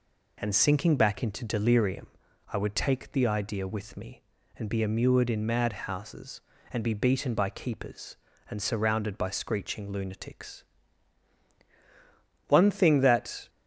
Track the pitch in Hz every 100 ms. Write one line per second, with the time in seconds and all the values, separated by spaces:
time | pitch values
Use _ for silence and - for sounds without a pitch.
0 | _ _ _ - 107 101 - 147 170 139
1 | 107 - 113 - 107 107 107 120 101 -
2 | - _ _ _ - 104 104 - - 131
3 | - 135 120 107 101 98 95 104 - -
4 | 113 - _ _ _ - 107 113 107 110
5 | 127 127 120 110 107 117 120 107 - 95
6 | 101 - - - _ _ - 123 110 104
7 | 127 131 135 110 98 - - 113 - -
8 | - - _ _ - 107 - 110 110 110
9 | 107 101 95 - - 104 - - 101 98
10 | 95 95 - - - - _ _ _ _
11 | _ _ _ _ _ _ _ _ _ -
12 | _ _ _ _ _ 147 202 196 170 147
13 | 131 120 - - - _